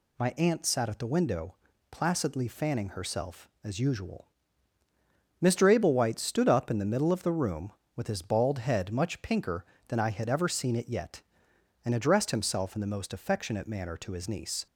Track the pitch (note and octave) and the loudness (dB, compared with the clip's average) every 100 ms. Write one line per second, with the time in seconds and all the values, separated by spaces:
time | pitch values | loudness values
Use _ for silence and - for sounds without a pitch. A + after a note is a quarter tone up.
0 | _ - B2 C3+ E3+ E3 - - A2+ G#2 | _ -2 -2 2 0 2 -2 -2 -2 -4
1 | A#2 D#3+ D#3 F2 E2 - _ _ _ - | 0 0 2 -2 -4 -14 _ _ _ -2
2 | D#3+ F3 D3+ C3+ A#2+ - D3+ C3 G2+ F#2 | 0 0 -2 -2 -6 -2 -2 0 -2 -6
3 | F#2 - E2+ - - _ G#2+ G2 C3+ A2+ | -6 -6 -6 -12 -20 _ -10 -2 0 0
4 | F2+ - - _ _ _ _ _ _ _ | -6 -12 -18 _ _ _ _ _ _ _
5 | _ _ _ _ F3 F3+ F#3+ A#3 G3 B2+ | _ _ _ _ 2 6 6 8 6 4
6 | A2+ A2+ - - A#3+ B2+ - A2 G2+ A#2+ | 2 0 -2 2 4 4 4 -2 0 2
7 | D#3 F3+ F3 E3 A#2+ D#2+ G2 _ _ - | 2 2 0 0 -2 -2 -8 _ _ -8
8 | A2+ G2+ - A2 B2+ C#3+ A#2 A2 F#2 A#2 | -6 -6 0 2 2 0 0 0 0 -2
9 | E3+ - - A3 - F2 - _ - A#2 | -2 -4 -2 -2 -2 -6 -6 _ -4 0
10 | A2 G2 A2+ C#3 F3 - B2+ A#2 - A2 | 0 -2 -2 0 0 0 0 -2 -2 -6
11 | E2 - _ _ _ _ _ _ A#2 A#2+ | -6 -16 _ _ _ _ _ _ -2 0
12 | C3+ G3+ - A2+ - - F#2+ G#2+ G2+ G#2 | 4 4 2 -2 -2 -2 -2 -2 -2 -4
13 | - G2 - G3 - G#2 F2 G#2 F2 E2 | -6 -8 -2 -2 -2 -4 -4 -6 -6 -8
14 | - F2+ F2+ G2 - - - | -8 -8 -6 -6 -6 -8 -8